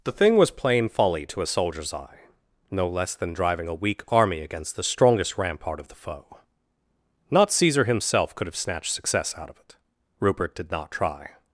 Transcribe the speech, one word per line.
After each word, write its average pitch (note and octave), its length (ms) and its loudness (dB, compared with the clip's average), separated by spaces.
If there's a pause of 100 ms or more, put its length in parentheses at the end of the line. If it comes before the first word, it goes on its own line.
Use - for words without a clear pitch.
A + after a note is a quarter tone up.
The B2+ 80 -4
thing G#3+ 240 6
was F#3+ 140 8
plain A#2+ 400 0
folly F2 380 0
to - 140 -8
a E2 60 -2
soldier's E2 460 -4
eye, C#2 280 -14 (500)
no F#2 160 -2
less F2+ 280 -4
than F2 180 -6
driving E2+ 340 -2
a E2 60 -6
weak G2+ 340 -4
army G#2 320 2
against D#2+ 380 -10
the F#2 60 -6
strongest A#2 520 4
rampart E2 420 -4
of D2 120 -16
the - 60 -18
foe. - 420 -14 (920)
Not G3 220 4
Caesar C#3+ 320 4
himself G#2 500 0
could F#2 140 -6
have E2+ 80 -14
snatched - 380 -6
success - 420 -4
out D#2 140 -12
of - 80 -20
it. - 180 -20 (420)
Rupert F#2+ 380 0
did E2 160 -8
not D#2 180 -6
try. D2+ 420 -4 (220)